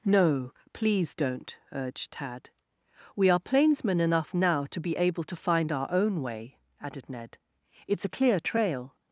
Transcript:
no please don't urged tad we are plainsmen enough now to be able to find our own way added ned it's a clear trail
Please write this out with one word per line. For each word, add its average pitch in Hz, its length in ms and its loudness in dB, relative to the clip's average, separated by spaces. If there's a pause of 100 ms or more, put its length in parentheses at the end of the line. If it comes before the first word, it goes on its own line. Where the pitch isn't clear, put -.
no 160 480 4 (220)
please 208 400 0
don't - 440 -4 (140)
urged 131 400 -8
tad 127 380 -10 (640)
we 196 140 4
are 180 100 4
plainsmen 269 600 2
enough 165 340 2
now 175 320 2
to - 140 -8
be 165 180 -4
able 170 280 0
to - 100 -8
find 165 360 0
our 135 200 -2
own 185 300 0
way 117 360 -8 (220)
added 139 300 -10
ned 120 280 -10 (500)
it's 196 180 0
a 180 60 -2
clear 240 300 2
trail 156 560 -2 (180)